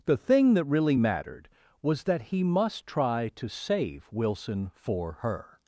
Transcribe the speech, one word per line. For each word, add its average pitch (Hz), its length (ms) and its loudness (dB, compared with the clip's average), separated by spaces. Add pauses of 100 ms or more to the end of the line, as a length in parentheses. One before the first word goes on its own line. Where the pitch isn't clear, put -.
The 147 120 4
thing 262 380 6
that 175 80 2
really 147 320 2
mattered 92 560 0 (320)
was 147 220 -2
that 170 200 -2
he 185 200 -2
must 180 440 -2
try 117 480 -2
to 113 140 -8
save 113 600 -4
Wilson 104 640 -4
for 87 460 -6
her. 90 360 -6 (120)